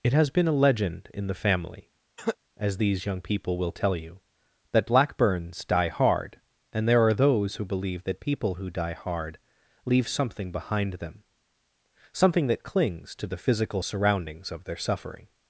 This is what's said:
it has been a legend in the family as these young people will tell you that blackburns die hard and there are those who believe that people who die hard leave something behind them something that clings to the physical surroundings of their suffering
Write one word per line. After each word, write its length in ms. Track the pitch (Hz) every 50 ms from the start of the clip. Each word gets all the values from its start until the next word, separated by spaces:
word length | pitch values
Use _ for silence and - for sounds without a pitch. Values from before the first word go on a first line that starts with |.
| -
it 100 | 123 123
has 180 | 151 156 143
been 160 | _ 180 175
a 140 | 165 151 139
legend 480 | 139 139 127 107 104 87 85 87 - - -
in 140 | 101 101
the 80 | 95 92
family 560 | - - 104 95 90 82 80 - - - _ _ _ _ _ _ - - 233 - _ _ _ _
as 200 | - 104 104 98
these 280 | 92 110 101 98 92 -
young 160 | 104 95 92
people 360 | - - 107 98 - 92 90
will 140 | 87 90 87
tell 240 | - - - 98 92
you 260 | 85 82 82 90 95 _ _ _ _ _ _ _ _ _ _
that 140 | - 113 107
blackburns 800 | - 117 127 143 - - - 127 104 92 90 85 87 87 - -
die 240 | - 90 87 87 82
hard 520 | - - 139 117 87 - - - - _ _ _ _ _ _ _
and 160 | - 110 110 117
there 160 | 120 120 113
are 60 | 110
those 440 | 110 101 131 143 131 107 101 98 -
who 80 | - 104
believe 380 | 92 101 92 95 95 90 87 -
that 160 | 95 92 _
people 340 | - 143 143 - - 101 90
who 160 | 87 98 92
die 240 | 85 92 82 85 85
hard 440 | - - 92 87 85 80 80 80 _ _ _ _ _ _ _ _ _ _
leave 240 | 123 123 127 117 -
something 440 | - - 139 117 - - 98 90
behind 420 | 85 85 - - 107 104 101 101 -
them 300 | - 90 80 - 107 _ _ _ _ _ _ _ _ _ _ _ _ _ _ _ _ _ _ _
something 320 | - 190 185 165 180 147
that 160 | 123 113 -
clings 520 | _ - - 190 160 107 85 82 85 - -
to 120 | - -
the 120 | 92 110 95
physical 440 | - - 120 101 110 - - 95
surroundings 680 | 90 - - 98 101 104 101 95 85 80 78 82 - -
of 140 | 85 82 -
their 100 | - 85
suffering 540 | - - - 101 90 - 82 82 80 - _ _ _ _